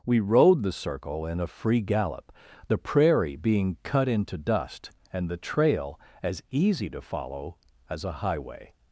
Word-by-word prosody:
We 120 -1 +4
rode 120 - +7
the 95 - 0
circle 80 -1 -6
in 85 +2 -4
a 85 - -2
free 115 +6 0
gallop, 105 -4 -2 0.4
the - - +2
prairie 145 - +3
being 95 +2 0
cut 135 -2 +1
into 105 -6 -1
dust 75 - -3 0.2
and 90 -2 -4
the 85 - -5
trail 90 - 0 0.2
as - - -4
easy 175 +8 +1
to - - -10
follow 70 +6 -8 0.3
as - - -7
a - - -4
highway. - - -6
100 Hz, 160 wpm, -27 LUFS, 85-130 Hz, 0.4 s, rode